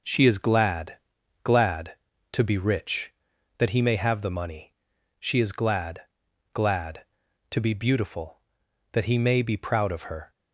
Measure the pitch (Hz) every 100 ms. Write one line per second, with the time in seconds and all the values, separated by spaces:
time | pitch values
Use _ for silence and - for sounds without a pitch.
0 | - - 127 104 113 110 107 85 82 -
1 | _ _ _ _ - 120 107 82 82 -
2 | _ _ _ - 107 98 101 95 - -
3 | - _ _ _ _ _ 117 123 120 110
4 | 117 110 101 90 87 78 - _ _ _
5 | _ _ - 127 107 - 110 101 85 87
6 | - _ _ _ _ - 104 95 82 78
7 | - _ _ _ _ 117 110 101 117 131
8 | 98 87 78 - _ _ _ _ _ 117
9 | 104 120 120 127 117 107 - 113 101 85
10 | - 80 - _ _